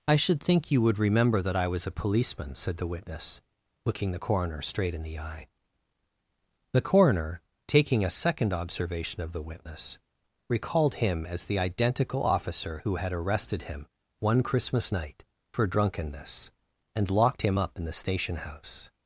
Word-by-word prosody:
"I 150 - +7
should 150 +1 +4
think 175 -3 +3
you 135 -4 +5
would 115 -2 +3
remember 110 +1 +4
that 95 0 -2
I 90 -1 +2
was 90 0 -1
a - - -4
policeman," 105 - 0
said 90 +4 -1
the 90 - -4
witness, 85 -4 -4 0.4
looking 100 -2 -2
the 90 - -6
coroner 90 -9 -2
straight 90 +2 -2
in 80 - -8
the 80 0 -9
eye. 80 0 -10 1.3
The 130 - +5
coroner, 90 - +4 0.3
taking 145 -7 +5
a 95 - 0
second 120 - +3
observation 85 -1 -4
of 80 0 -8
the 85 - -5
witness, 80 0 -8 0.5
recalled 145 +5 +1
him 90 -8 -1
as 85 0 -2
the 100 -2 -1
identical 120 +9 0
officer 80 -1 0
who 95 +2 -2
had 90 0 -4
arrested 85 -1 -1
him, 70 +1 -10 0.3
one 110 +4 +3
Christmas 125 -3 +2
night, 80 -8 -6 0.3
for - - +1
drunkenness, 85 -7 -2 0.4
and 100 -3 0
locked 115 +7 +4
him 100 -2 +2
up 95 0 -2
in 85 - -6
the 80 - -6
station 90 -1 -1
house. - - -8
95 Hz, 165 wpm, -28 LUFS, 85-115 Hz, 1.3 s, I